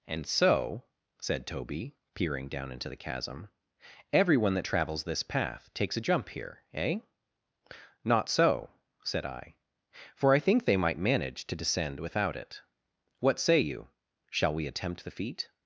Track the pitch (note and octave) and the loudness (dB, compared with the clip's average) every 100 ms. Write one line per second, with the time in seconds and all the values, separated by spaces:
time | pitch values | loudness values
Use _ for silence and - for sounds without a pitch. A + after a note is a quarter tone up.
0 | - D#2+ D#2 - F3+ E2+ A#1+ G#2+ _ _ | -6 -6 -4 2 4 4 0 -8 _ _
1 | _ _ - C#2 C2+ D#2 A#1+ D2 C3 _ | _ _ -4 -4 -4 -8 -6 -8 -8 _
2 | _ - E2 C#2 C#2 C#2 C2+ B1+ C2+ C2 | _ -4 -2 -2 -6 -8 -8 -8 -10 -10
3 | - B1+ - C#2+ G#2 _ _ _ - - | -8 -8 -8 -10 -14 _ _ _ -20 -20
4 | _ D3+ F#3 C#3 G#2 F#2 - F2+ D2+ D#2 | _ 2 4 4 4 2 2 0 0 -2
5 | F2 D#2 - C#3 D#2+ A1+ - - G2+ A#2 | -4 -4 -2 -2 -2 -6 -14 -4 -2 -2
6 | A2 E3+ G2+ - G1+ - _ - F#2 G3+ | 0 0 -2 -10 -10 -14 _ -4 -2 -2
7 | _ _ _ _ _ _ _ - - _ | _ _ _ _ _ _ _ -20 -20 _
8 | A#2 A2+ - - E3 B1+ G#1+ _ _ _ | 2 2 2 4 4 4 -4 _ _ _
9 | - F2+ C#2+ B1+ - _ _ _ _ - | -6 -4 -4 -10 -14 _ _ _ _ -20
10 | - _ C3+ C#3 F#3+ A#3+ A#3+ F#2+ E2+ C#2+ | -20 _ 4 6 6 4 4 4 4 2
11 | G2 B2+ C2+ C2 - D#2+ E2 - D2+ C#2 | 0 2 -2 -8 -6 -4 -2 0 -2 -4
12 | E2 G#2+ F#2+ C2 - - _ _ _ _ | -4 -2 -2 -4 -10 -18 _ _ _ _
13 | _ _ C3 C3 - E3 D#2+ A#1+ A1 _ | _ _ 2 2 4 4 4 -4 -10 _
14 | _ _ _ - E2 D#2 C#2+ - F2+ F2 | _ _ _ 0 0 0 -4 -4 -6 -6
15 | - - G#2+ F3 - _ | -10 -8 -8 -8 -12 _